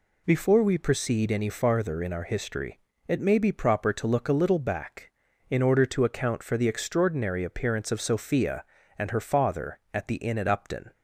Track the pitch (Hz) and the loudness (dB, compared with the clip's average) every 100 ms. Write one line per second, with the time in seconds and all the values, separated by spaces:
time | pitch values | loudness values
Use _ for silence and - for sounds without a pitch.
0 | _ _ - 165 - 214 208 175 - 139 | _ _ 0 2 6 4 4 2 0 0
1 | - 113 110 104 104 - 123 113 107 80 | 0 0 2 0 -2 0 2 2 0 -4
2 | 87 85 85 107 - 67 67 - _ _ | -4 -6 -4 -6 -4 -6 -6 -10 _ _
3 | - 170 185 220 208 - 127 107 107 - | -6 -2 2 4 2 2 2 2 2 0
4 | 113 117 - 143 180 180 120 85 71 - | 0 0 2 2 2 2 0 -6 -8 -16
5 | - _ _ _ _ 127 127 135 127 - | -20 _ _ _ _ 2 4 4 2 2
6 | 120 - 123 113 - 117 117 - - 170 | 0 0 -4 -4 -4 0 0 -2 -4 0
7 | 180 156 104 90 87 - 120 110 - 110 | 0 0 -2 -2 -4 -4 -2 -2 -4 -6
8 | - 113 - 143 85 65 - _ _ - | -2 -4 0 0 0 -4 -14 _ _ -8
9 | 101 113 - 143 123 82 71 - _ 104 | -4 -4 0 0 0 -2 -10 -12 _ -8
10 | - 117 113 113 98 101 - 53 - _ | -6 -4 -2 -2 0 -2 -4 -10 -10 _